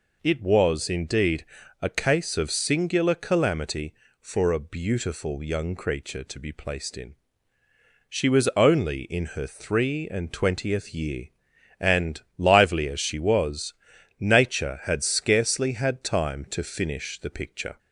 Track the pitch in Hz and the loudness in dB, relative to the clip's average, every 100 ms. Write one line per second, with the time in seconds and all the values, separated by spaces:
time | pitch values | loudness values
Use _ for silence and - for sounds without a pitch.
0 | _ _ 156 143 95 104 90 78 - 87 | _ _ -2 0 4 6 6 2 -2 -4
1 | 82 110 92 80 - - - _ 95 - | 0 2 2 0 -6 -20 -20 _ -6 -2
2 | 135 160 - - 78 - - 147 175 175 | 0 0 0 -4 -2 -4 0 0 2 0
3 | 170 170 - 175 131 80 73 78 76 _ | 0 -2 0 2 2 0 -4 -6 -8 _
4 | _ _ - 104 90 80 73 87 90 120 | _ _ -6 0 2 2 -4 -6 -2 -2
5 | 92 80 80 71 78 80 82 90 - 71 | -2 -6 -6 -6 -4 -2 -2 -4 -4 -4
6 | - 65 64 69 73 - - 69 - 65 | -6 -12 -12 -12 -12 -10 -10 -8 -10 -12
7 | 62 - _ _ _ _ _ _ _ _ | -16 -18 _ _ _ _ _ _ _ _
8 | _ - 131 131 123 - 123 165 85 69 | _ -2 4 4 4 6 6 6 0 -4
9 | - 87 82 - 67 - - 110 131 151 | -6 -4 -4 -6 -8 -10 -2 0 0 -4
10 | 156 95 85 - 98 90 104 101 - 82 | -6 -6 -8 0 0 0 -2 -4 -4 -6
11 | 78 65 64 _ _ _ _ _ 95 90 | -6 -6 -12 _ _ _ _ _ 2 2
12 | 85 80 _ - 90 101 98 85 73 71 | 0 -8 _ 2 8 8 8 2 -2 -4
13 | - 78 87 110 76 73 - _ _ - | -6 -2 0 2 0 -4 -12 _ _ -20
14 | _ _ 101 113 127 - 71 67 - 80 | _ _ 4 4 4 -2 -6 -6 -4 -2
15 | - - - 107 113 - 131 113 135 127 | -2 -2 2 2 2 -2 -4 -2 -4 -4
16 | - 98 76 69 - - 82 - 85 69 | -2 -2 -2 -6 -8 -8 -8 -4 -4 -4
17 | - - - - - - - - _ | -10 -10 -12 -10 -12 -10 -12 -12 _